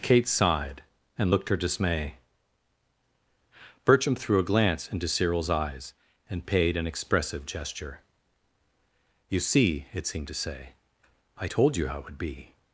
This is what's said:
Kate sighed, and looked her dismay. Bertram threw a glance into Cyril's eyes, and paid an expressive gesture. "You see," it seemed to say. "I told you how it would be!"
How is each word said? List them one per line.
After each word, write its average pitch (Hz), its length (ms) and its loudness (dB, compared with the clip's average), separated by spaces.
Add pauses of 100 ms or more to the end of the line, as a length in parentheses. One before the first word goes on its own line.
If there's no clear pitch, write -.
Kate 123 260 4
sighed, 76 560 0 (340)
and 98 140 2
looked 95 200 2
her 101 80 2
dismay. 85 600 -2 (1700)
Bertram 131 300 6
threw 104 240 2
a 92 40 2
glance 95 460 2
into 87 180 -4
Cyril's 85 420 0
eyes, 73 440 -2 (360)
and 90 160 -6
paid 85 320 2
an 82 100 -2
expressive 80 580 -2
gesture. - 580 -10 (1300)
"You 95 100 0
see," 85 540 2
it 85 140 -6
seemed 78 200 -6
to - 80 -12
say. 67 380 -10 (640)
"I 98 100 -6
told 131 320 2
you 76 120 -2
how 69 120 -6
it 71 60 -12
would 71 140 -16
be!" 73 360 -10 (180)